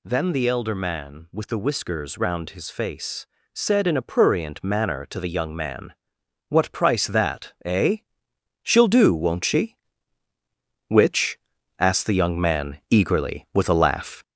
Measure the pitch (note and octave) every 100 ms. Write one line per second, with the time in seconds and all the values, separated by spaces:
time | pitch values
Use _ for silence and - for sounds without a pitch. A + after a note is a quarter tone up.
0 | F#2+ B2 F3+ C#3+ A#2+ B2 A2 G2 F#2 E2
1 | C#2+ D2 E2 G2+ G#2+ A2 A#2 D3 - E2
2 | D2 - G#2 F2 E2 F2+ - - G#2+ D2+
3 | - - - _ _ - - G3+ F#3 D3
4 | - - F#3 F#2+ D#2 D#2 F#2+ G#2 G#2+ C#2
5 | C#2+ - F2 E2+ D#2+ E2 D2+ C2 - _
6 | _ _ _ _ _ D#3 - - E3 A#2
7 | - G#2+ F2+ C2+ - _ F2 F2+ C#3 G#3+
8 | _ _ _ _ _ _ - A#3 A#3 A#3+
9 | F3 E2 E2 F2 - D3+ A3+ _ _ _
10 | _ _ _ _ _ _ _ _ _ G#2+
11 | G#2+ - - - _ _ _ _ F#2 F#2
12 | - F#2+ F2 E2+ E2+ D2+ C#2+ C#2+ _ A2
13 | F2 E2+ - - _ G2 F#2 E2+ D#2 -
14 | - - _